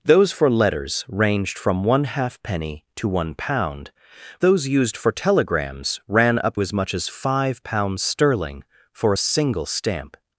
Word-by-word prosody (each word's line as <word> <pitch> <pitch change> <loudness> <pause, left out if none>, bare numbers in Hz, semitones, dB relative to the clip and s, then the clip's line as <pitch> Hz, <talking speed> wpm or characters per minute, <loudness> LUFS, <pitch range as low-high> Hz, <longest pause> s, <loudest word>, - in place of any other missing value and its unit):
Those 190 +4 +7
for 150 -4 +3
letters 100 - +1
ranged 100 -1 0
from 95 -2 0
one 130 +7 +3
halfpenny 95 - -5
to 115 - -3
one 85 -6 -3
pound, 70 -1 -4 0.5
those 180 -6 +4
used 130 -5 +1
for 115 - +1
telegrams 70 - 0
ran 115 +3 +4
up - - -2
as 100 0 -2
much 95 -1 -2
as 90 -3 -2
five 135 -1 -2
pounds 100 -3 -2
sterling 80 - +1 0.3
for 100 - +1
a - - +2
single 140 +4 0
stamp. - - -4
105 Hz, 150 wpm, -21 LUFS, 90-135 Hz, 0.5 s, Those